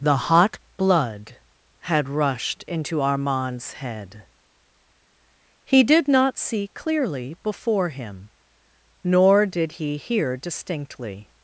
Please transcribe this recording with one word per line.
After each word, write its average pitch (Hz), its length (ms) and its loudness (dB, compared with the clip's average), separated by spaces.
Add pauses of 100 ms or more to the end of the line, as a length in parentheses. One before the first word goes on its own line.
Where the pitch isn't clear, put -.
The 143 140 4
hot 170 400 4 (200)
blood 123 580 0 (460)
had 147 280 -2
rushed 143 540 -2
into 160 380 -4
Armand's 135 720 -2
head. 107 500 -10 (1400)
He 269 200 6
did 294 240 4
not 269 320 2
see 202 340 -6
clearly 170 680 -4
before 202 460 -2
him, 107 420 -12 (720)
nor 190 420 6
did 165 280 -4
he 147 260 -4
hear 143 400 -2
distinctly. 131 920 -10 (120)